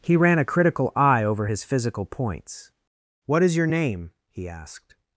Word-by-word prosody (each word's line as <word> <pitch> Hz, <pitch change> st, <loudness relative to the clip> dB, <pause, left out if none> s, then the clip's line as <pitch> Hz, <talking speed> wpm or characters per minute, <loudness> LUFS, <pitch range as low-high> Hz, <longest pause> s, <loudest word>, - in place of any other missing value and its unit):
He 170 Hz, 0 st, +2 dB
ran 170 Hz, -1 st, +4 dB
a 140 Hz, -, +1 dB
critical 170 Hz, -5 st, +1 dB
eye 135 Hz, -5 st, +4 dB
over 105 Hz, 0 st, -2 dB
his 105 Hz, -2 st, -5 dB
physical 120 Hz, -7 st, -4 dB
points. -, -, -9 dB, 0.5 s
"What 160 Hz, +6 st, +2 dB
is 175 Hz, -3 st, +2 dB
your 165 Hz, -1 st, +1 dB
name?" 130 Hz, -, -3 dB, 0.2 s
he 90 Hz, -3 st, -12 dB
asked. 80 Hz, -2 st, -17 dB
135 Hz, 175 wpm, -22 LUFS, 105-165 Hz, 0.5 s, ran